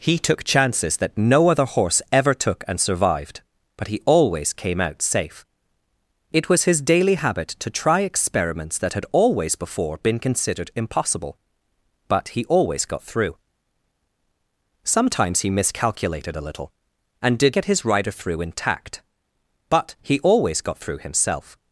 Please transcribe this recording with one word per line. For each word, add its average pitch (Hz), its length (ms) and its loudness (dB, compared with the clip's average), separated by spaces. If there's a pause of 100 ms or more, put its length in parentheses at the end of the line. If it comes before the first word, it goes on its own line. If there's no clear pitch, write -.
He 165 160 2
took - 260 0
chances 127 540 0
that - 180 -4
no 135 360 4
other 147 140 2
horse 98 360 0 (100)
ever 135 220 4
took - 340 -2
and 92 120 -4
survived, 87 640 0 (360)
but - 120 -8
he 107 180 -4
always 117 440 4
came 90 300 -2
out 82 180 -4
safe. - 460 -4 (880)
It 160 160 0
was 175 140 4
his 170 180 2
daily 175 320 4
habit 120 360 -2 (100)
to - 100 -8
try 160 320 0
experiments 85 760 -2
that 90 140 -2
had 101 180 -4
always 151 420 2
before 80 460 -4
been 113 180 2
considered 107 580 -2
impossible, - 600 -4 (720)
but - 220 0
he - 160 -4
always 131 400 2
got - 180 -8
through. 104 320 -2 (1500)
Sometimes 117 580 0
he 98 100 -2
miscalculated 95 840 -2
a 76 100 -8
little, 71 260 -12 (500)
and 123 160 2
did 135 180 4
get 190 140 0
his 202 180 0
rider 104 280 2
through 85 320 -6
intact, - 580 -6 (680)
but - 320 0
he 139 160 0
always 165 420 2
got - 160 -6
through 71 220 -8
himself. - 580 -4 (140)